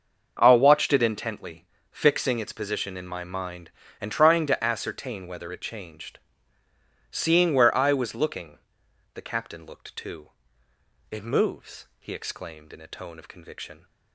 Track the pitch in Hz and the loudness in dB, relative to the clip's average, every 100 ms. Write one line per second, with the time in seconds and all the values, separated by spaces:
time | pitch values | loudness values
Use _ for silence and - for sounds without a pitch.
0 | _ _ _ - 123 120 139 147 - 139 | _ _ _ 6 8 8 8 6 4 2
1 | 117 107 117 104 90 80 _ _ _ - | 2 0 -6 -6 -10 -12 _ _ _ 2
2 | 147 139 139 120 104 - 101 104 98 92 | 2 4 -2 -2 -4 -8 -6 -4 -4 -8
3 | 90 90 90 95 92 87 85 _ - - | -8 -8 -6 -6 -6 -8 -16 _ -20 -10
4 | 107 - 156 170 151 135 117 110 - 104 | -8 6 6 6 0 0 0 -2 -6 -8
5 | 135 104 90 87 85 90 - 110 87 80 | -8 -8 -8 -8 -8 -8 -8 -10 -12 -16
6 | - - _ _ _ _ _ _ _ _ | -18 -18 _ _ _ _ _ _ _ _
7 | _ - 160 170 175 135 120 127 139 139 | _ -6 2 4 4 6 6 6 2 2
8 | 120 113 151 92 82 76 _ _ _ _ | -2 -2 -2 -2 -12 -20 _ _ _ _
9 | _ - - 120 - 85 78 76 - - | _ -16 -6 -6 -6 -14 -14 -16 -14 -12
10 | 101 85 76 _ _ _ _ _ _ _ | -10 -10 -14 _ _ _ _ _ _ _
11 | _ 107 110 139 208 73 - - - _ | _ -10 -2 0 0 -4 -16 -20 -20 _
12 | - 90 - - 87 78 78 78 80 - | -12 -10 -10 -10 -12 -12 -16 -18 -16 -12
13 | 90 82 78 90 82 80 - 80 82 _ | -12 -12 -16 -18 -16 -14 -14 -16 _ _
14 | _ | _